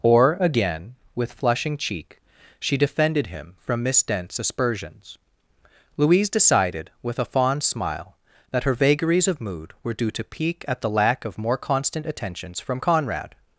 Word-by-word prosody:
Or, 120 +7 +6
again, 115 - 0 0.2
with 120 0 -3
flushing 120 +5 0
cheek, 100 - -6 0.4
she 140 - 0
defended 150 +1 +1
him 85 +4 -13
from 120 -1 -2
Miss 130 +1 +6
Dent's 100 0 -4
aspersions. 115 -3 -3 0.8
Louise 175 +8 +4
decided, 90 - +4
with 120 +1 -5
a 125 - 0
fond 135 +3 +1
smile, - - -2 0.4
that 125 -1 -1
her 135 - +2
vagaries 150 +8 +3
of 180 -8 -1
mood 90 -7 -9
were 115 - -3
due 115 -1 -2
to 115 - -5
pique 165 +8 -5
at 130 -2 -3
the 110 - -1
lack 110 +4 +2
of 100 -5 -7
more 115 +4 -1
constant 140 +4 -2
attentions 90 - -7
from 130 -1 -5
Conrad. 155 -3 -1
125 Hz, 160 wpm, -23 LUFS, 110-145 Hz, 0.8 s, Or